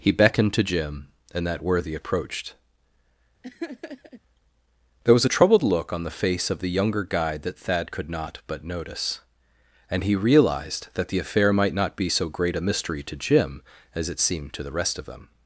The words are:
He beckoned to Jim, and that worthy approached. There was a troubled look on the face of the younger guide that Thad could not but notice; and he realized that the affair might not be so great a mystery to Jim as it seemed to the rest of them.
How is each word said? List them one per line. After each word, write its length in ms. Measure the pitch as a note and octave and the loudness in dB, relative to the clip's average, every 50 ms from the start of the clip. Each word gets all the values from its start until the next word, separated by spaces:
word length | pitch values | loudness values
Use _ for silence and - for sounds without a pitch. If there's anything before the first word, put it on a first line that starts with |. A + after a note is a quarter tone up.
He 100 | - G2+ | 4 2
beckoned 400 | F#2 - G#2+ A2+ - - A2 G#2 - | 6 6 6 6 6 4 2 2 2
to 100 | - G#2 | 0 0
Jim, 460 | - F2+ E2+ D#2 D2 D2 C#2+ C#2+ - _ _ _ _ | 0 0 -2 -2 -4 -6 -10 -12 -16 _ _ _ _
and 140 | - F2 E2+ | -6 -4 -2
that 160 | F2 E2 C#2+ | -2 -4 -4
worthy 320 | - F2+ F#2 F2 E2 F2 D#2 | 0 0 0 0 0 -4 -8
approached. 600 | - - - F#2+ F2 D2+ - - - - - - _ _ _ _ _ _ _ _ _ _ _ _ _ _ _ _ _ - B3+ - _ E4 - C4+ - - D#4+ C#4+ B3+ - - - A3 _ _ _ _ _ _ _ _ _ _ _ _ _ _ _ _ _ | -8 -4 -2 -2 -2 -2 -4 -10 -10 -10 -12 -18 _ _ _ _ _ _ _ _ _ _ _ _ _ _ _ _ _ -20 -20 -12 _ -10 -10 -10 -14 -14 -16 -16 _ -18 -20 -20 -20 _ _ _ _ _ _ _ _ _ _ _ _ _ _ _ _ _
There 100 | - A#2 | 6 6
was 100 | B2 | 6
a 120 | - B2 - | 6 2 4
troubled 280 | - F3+ F#3+ A3+ - | 4 6 6 6 4
look 300 | - G#2 F2+ E2 D#2+ - | 4 2 2 0 0 -4
on 100 | F2+ E2+ | -6 -6
the 160 | E2+ D#2+ - - | -6 -6 -4 -2
face 300 | - F#2 F#2 F2+ - - | 0 0 0 0 -2 -4
of 120 | F#2 D#2+ | -4 -4
the 100 | F#2 F2+ | -2 -2
younger 340 | F2 F#2 G2 A2 G#2 G#2+ G2 | 0 2 2 2 0 -2 -4
guide 380 | - - E2+ E2 D#2+ D#2 D2+ | -2 -2 -2 0 -2 -4 -4
that 160 | D2+ F2+ - - | -6 -8 -8 -6
Thad 320 | - - F2+ E2+ E2+ - | -4 -2 -2 -2 -2 -4
could 180 | - - D2+ D#2+ | -8 -8 -8 -6
not 300 | E2+ D#2+ D#2+ D#2 - - _ | -6 -6 -8 -8 -10 -16 _
but 180 | - D#2 D2 D2+ | -10 -10 -8 -6
notice; 560 | E2 F2 E2+ D#2+ - - - - - - - _ _ _ _ _ _ _ _ _ _ _ _ _ _ | -8 -8 -6 -8 -8 -8 -8 -6 -6 -8 -8 _ _ _ _ _ _ _ _ _ _ _ _ _ _
and 120 | F#2 F#2 | -4 -2
he 140 | - G2+ G#2 | 2 2 2
realized 720 | F#2+ G2 A#2 C#3 D#3 B2+ E2 C#2+ C#2+ D2+ - - - - - _ | 2 4 6 6 6 6 6 2 -4 -6 -10 -10 -12 -12 -8 _
that 140 | - F2+ - | -6 -4 -2
the 100 | F#2+ F#2 | -2 -4
affair 340 | E2 - - G#2+ G2+ G2+ | -4 0 2 4 4 4
might 220 | G2+ G2+ G2+ G2 D2+ | 4 4 2 2 0
not 200 | F#2+ G2+ E2 _ | -2 -2 -2 _
be 140 | - F#2+ | -4 -2
so 220 | E2+ - - F2+ D#2 | -2 0 -2 -2 -4
great 260 | - - F2 F2 D#2+ | -2 -2 -2 0 0
a 60 | E2 | 0
mystery 420 | E2+ G2 F#2+ - - - D#2+ C#2+ C#2+ | -2 -2 -2 -2 -4 -6 -6 -6 -6
to 140 | - D#2 | -10 -10
Jim 460 | C#2+ - - C#3 D3+ F#2 C#2 C2+ B1+ _ - - - _ _ _ | -8 0 4 4 4 4 2 -6 -14 _ -20 -20 -20 _ _ _
as 120 | E2+ D#2+ E2+ | -4 -4 -4
it 120 | D#2+ - | -2 -2
seemed 320 | - - F2+ D#2+ D2 D2 - | -2 -2 -2 -4 -6 -10 -10
to 100 | - C#2+ | -8 -8
the 80 | C#2 | -6
rest 260 | C#2+ E2+ F#2 - - | -4 -2 -2 -2 -4
of 100 | - D2 | -6 -10
them. 200 | - B1 C2 - _ _ _ _ | -12 -14 -16 -16 _ _ _ _